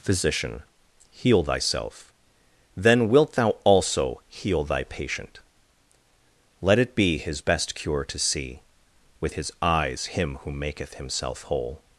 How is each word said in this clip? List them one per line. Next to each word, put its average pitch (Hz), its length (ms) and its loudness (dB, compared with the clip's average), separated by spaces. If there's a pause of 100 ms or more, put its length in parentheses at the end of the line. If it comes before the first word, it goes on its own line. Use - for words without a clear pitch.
Physician, 78 600 -2 (480)
heal 110 320 4
thyself: 64 680 -6 (640)
then 117 320 6
wilt 143 260 4
thou 113 300 2
also 85 640 4
heal 85 360 -2
thy 71 200 -4
patient. - 580 -10 (1160)
Let 98 200 4
it 123 160 -2
be 87 240 2
his 76 220 -6
best - 360 -2
cure 73 300 -4
to - 160 -10
see 65 420 -6 (580)
with 80 160 -4
his - 280 -8
eyes 78 460 0
him 73 340 -4
who 76 100 -10
maketh 71 440 -8
himself 65 480 -8
whole. 65 420 -6 (140)